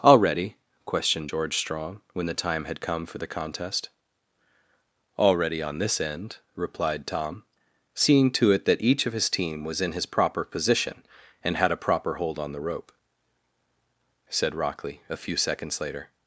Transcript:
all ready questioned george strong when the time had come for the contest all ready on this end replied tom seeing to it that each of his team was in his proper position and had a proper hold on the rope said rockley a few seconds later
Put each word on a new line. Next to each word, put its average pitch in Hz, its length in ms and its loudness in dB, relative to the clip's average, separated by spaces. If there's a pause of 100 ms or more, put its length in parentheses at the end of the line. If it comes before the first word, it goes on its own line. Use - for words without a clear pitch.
all 143 140 12
ready 90 400 2 (280)
questioned 82 440 -2
george 80 300 -4
strong 80 440 -6 (120)
when 87 140 -4
the 82 80 -4
time 80 320 -2
had 78 140 -8
come 82 240 -4
for - 140 -12
the 82 80 -6
contest 85 600 -6 (1300)
all 98 200 6
ready 80 240 -2
on 76 180 -6
this 104 220 -2
end 80 360 -6 (180)
replied 80 500 -4
tom 80 380 -6 (520)
seeing 135 380 6
to 107 200 6
it 98 120 2
that 87 160 2
each 127 260 2
of 113 60 -4
his 110 160 -2
team 78 360 -4
was 80 160 -4
in 87 120 0
his 87 140 -4
proper - 380 0
position - 580 -2 (400)
and 87 140 -2
had 87 160 2
a - 120 -6
proper 82 300 0
hold 82 240 -4
on 73 140 -6
the 73 80 -8
rope 78 320 -6 (1400)
said 76 260 -2
rockley 73 540 -6
a 80 80 -6
few - 180 -6
seconds 80 460 -4
later 71 280 -8 (180)